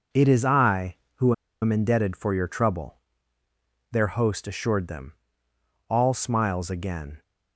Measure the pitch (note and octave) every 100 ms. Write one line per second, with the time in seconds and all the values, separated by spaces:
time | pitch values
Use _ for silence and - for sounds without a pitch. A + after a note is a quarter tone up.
0 | _ C3+ C#3 B2+ C3 C#3+ A#2+ F#2+ F#2 -
1 | _ _ B2 A#2 _ _ A2+ G#2+ G#2+ A#2
2 | G2+ F2+ G#2+ F#2+ F2+ - A2+ E2+ C#2+ _
3 | _ _ _ _ _ _ _ _ _ A#2
4 | G#2 A#2+ A2+ G2 - F#2 A#2+ G#2 E2+ D#2
5 | C2+ _ _ _ _ _ _ _ _ A#2
6 | B2+ B2+ - A2+ G#2+ F2+ F2+ F2+ F#2+ E2+
7 | C#2+ D2+ _ _ _